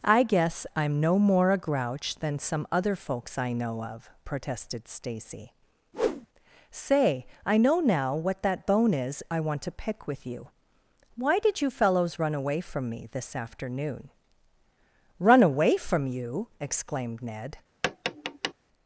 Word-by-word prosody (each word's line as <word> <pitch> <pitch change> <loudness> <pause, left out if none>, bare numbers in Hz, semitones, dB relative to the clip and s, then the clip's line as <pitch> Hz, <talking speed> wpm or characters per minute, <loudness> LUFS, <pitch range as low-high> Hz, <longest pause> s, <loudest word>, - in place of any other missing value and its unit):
"I 215 +4 +7
guess 175 -8 +1
I'm 150 -2 +1
no 165 +5 +4
more 190 -2 +5
a 195 - +3
grouch 140 -5 -3
than 150 -2 -4
some 150 +2 -3
other 190 +4 +1
folks 135 -9 -7
I 125 -2 -1
know 115 -1 -4
of," 115 0 -11 0.2
protested 125 -4 -7
Stacy. 115 -2 -10 1.2
"Say, 265 - +2 0.2
I 210 +3 +3
know 280 +10 +5
now 150 - +2
what 190 +4 -2
that 190 -3 -1
bone 210 +1 +4
is 135 +1 -4
I 165 - 0
want 150 -2 -3
to 180 - -6
pick 220 -1 -7
with 145 -3 -7
you. 120 -1 -10 0.7
Why 305 +10 +2
did 420 -7 +2
you 280 -2 +1
fellows 180 -8 +2
run 155 -2 0
away 145 +3 -2
from 145 -8 -6
me 115 0 -9
this 130 -1 -8
afternoon?" 125 +2 -7 1.1
"Run 240 +7 +10
away 155 - +5
from 175 - -1
you?" 125 - -5
exclaimed 125 -4 -4
Ned. 110 -3 -9
150 Hz, 145 wpm, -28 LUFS, 125-195 Hz, 1.2 s, Run